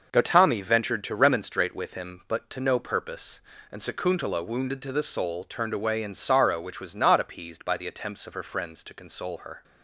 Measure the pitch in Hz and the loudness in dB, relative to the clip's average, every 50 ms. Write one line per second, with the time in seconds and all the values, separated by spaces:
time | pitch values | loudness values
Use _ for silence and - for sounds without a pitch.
0 | _ _ - 123 120 - - 175 190 165 123 104 95 92 117 117 110 - 120 104 | _ _ 2 2 4 8 8 8 8 8 4 0 2 4 4 4 4 2 -2 -2
1 | 101 - 110 104 127 143 135 110 95 - - 95 90 92 - 90 90 85 - 95 | -2 -4 2 4 6 6 6 2 -2 -4 0 0 0 0 0 -6 -6 -6 -6 -8
2 | 90 90 90 - _ _ - - _ _ - 131 131 135 127 120 - - 107 92 | -8 -8 -12 -14 _ _ -4 -4 _ _ -8 -2 0 2 2 0 0 -2 -2 -2
3 | - 87 80 - - - - - _ - - - - _ - 107 - - 113 - | -2 -4 -10 -8 -10 -12 -12 -14 _ -20 -20 -20 -18 _ -10 -6 -6 -6 -4 0
4 | - 175 185 175 143 107 92 85 85 98 117 127 131 127 135 131 131 139 131 147 | 0 0 0 2 0 0 0 -2 -2 -2 -2 -2 -2 -4 -4 -6 -6 -4 -2 -2
5 | 147 - - 113 92 87 85 87 98 _ - - 117 110 110 101 104 110 110 110 | -4 -2 -2 -2 -2 -2 -2 -6 -8 _ -6 -4 -4 -2 -2 0 0 0 0 0
6 | 110 101 95 - - - 131 135 127 101 87 85 85 92 92 - 95 85 92 101 | -2 -6 -6 -8 0 2 4 6 6 4 2 0 -4 -8 -8 -10 -12 -10 -4 2
7 | 127 170 185 131 - - - - 82 82 82 - - 90 90 87 87 87 - - | 4 4 6 4 2 -4 -8 -14 -12 -12 -14 -8 -4 -4 -2 -2 -4 -8 -8 -6
8 | - 104 104 - - 90 - 92 87 - - 98 87 82 80 - - - - - | -8 -8 -8 -8 -12 -10 -8 -10 -10 -4 -4 -4 -4 -4 -10 -14 -16 -16 -16 -16
9 | 90 87 - - 92 90 87 - - 78 82 - _ _ _ _ | -16 -12 -10 -8 -6 -6 -6 -8 -10 -14 -14 -14 _ _ _ _